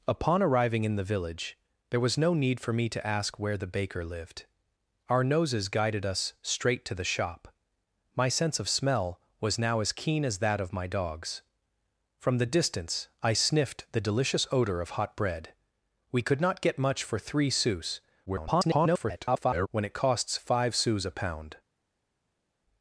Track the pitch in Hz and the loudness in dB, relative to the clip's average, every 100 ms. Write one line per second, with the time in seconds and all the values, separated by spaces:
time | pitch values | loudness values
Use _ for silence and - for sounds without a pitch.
0 | - 117 - 185 190 123 120 113 110 104 | -2 0 2 4 4 4 4 2 0 0
1 | 95 104 85 82 - - _ _ _ 120 | 0 -2 -2 -6 -10 -12 _ _ _ 0
2 | 123 147 160 170 131 123 - 113 117 - | 2 2 2 4 2 0 0 0 0 -2
3 | 107 104 104 - 104 104 95 98 98 90 | -2 -2 -2 -4 -2 -2 -2 -2 -4 -4
4 | 85 85 82 - - _ _ _ _ _ | -6 -8 -10 -14 -18 _ _ _ _ _
5 | - 123 127 151 165 117 95 110 110 107 | 0 2 4 2 2 0 0 0 0 0
6 | 98 92 - - - - 123 123 - 92 | -2 -2 -4 -6 -6 0 2 0 -4 -4
7 | 90 - 92 85 - _ _ _ _ _ | -2 -2 -4 -6 -20 _ _ _ _ _
8 | _ - 127 - 165 - 104 - 135 123 | _ -2 0 2 0 -2 -2 0 2 0
9 | 90 87 _ _ 107 107 113 117 104 - | -2 -8 _ _ -2 0 0 0 0 -2
10 | - 156 139 92 110 101 92 95 90 101 | -2 0 0 0 0 0 -2 -4 -2 -2
11 | 87 80 - - _ _ _ _ _ _ | -2 -6 -10 -12 _ _ _ _ _ _
12 | _ _ 139 123 120 165 156 - 85 - | _ _ 0 2 2 2 2 -2 -4 -6
13 | - _ 117 110 - 151 135 - - 117 | -8 _ 0 2 4 2 2 -4 -4 -2
14 | 107 107 135 170 - 135 110 87 85 - | 2 2 2 0 2 2 2 0 -2 -2
15 | 104 - 101 82 82 _ _ _ _ _ | -4 0 -2 -2 -10 _ _ _ _ _
16 | _ 127 - 139 180 185 175 - 135 131 | _ -2 2 2 2 0 -2 0 0 0
17 | - 110 - 147 139 - 127 92 - - | -4 -6 -2 0 2 2 0 0 -4 -10
18 | _ _ - 90 78 165 165 151 160 175 | _ _ -6 -6 0 2 4 2 2 0
19 | 110 104 - 127 131 120 98 110 101 - | -2 -4 -2 0 0 0 0 -2 -2 0
20 | 135 120 - - - 123 123 - 123 107 | 0 0 -2 -6 0 0 2 0 0 0
21 | 92 - 95 78 78 - _ _ _ _ | -2 -4 -6 -6 -12 -16 _ _ _ _
22 | _ _ _ _ _ _ _ _ | _ _ _ _ _ _ _ _